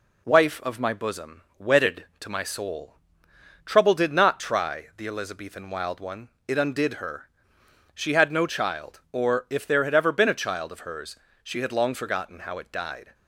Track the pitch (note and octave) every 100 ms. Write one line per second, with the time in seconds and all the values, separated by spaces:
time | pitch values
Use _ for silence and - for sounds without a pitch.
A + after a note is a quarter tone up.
0 | _ _ - D#3 D#3 - C3 A2+ A#2+ G#2
1 | A2 F#2 D#2 E2 _ _ G2+ C#3 A#2+ E2+
2 | - _ G#2+ G2 - - G2+ D#2 C#2 _
3 | _ _ _ _ - _ - G#3+ G3+ E3+
4 | E3+ D3 F#3+ - - G#2+ E2 D2 - -
5 | G#2+ G#2+ G2 G2 G2 G2 G2 F#2+ F2+ F2+
6 | F#2 G2 A#2+ _ - C3+ C#3+ C3+ D3 -
7 | E2+ D2 - _ _ _ _ _ _ -
8 | D#3 D3+ D3+ D#3 E3 - G2+ D#2 D2 -
9 | _ B2+ B2 B2 - C#3 - C#3+ C#3 D3+
10 | D#3+ D#3 A3 - - F2 D#2+ F2 - D#2+
11 | D2+ - _ _ - A#2 B2+ A#2 A#2+ B2+
12 | A#2 F#2+ - E2+ - F2+ - F#2 E2 B1+
13 | - _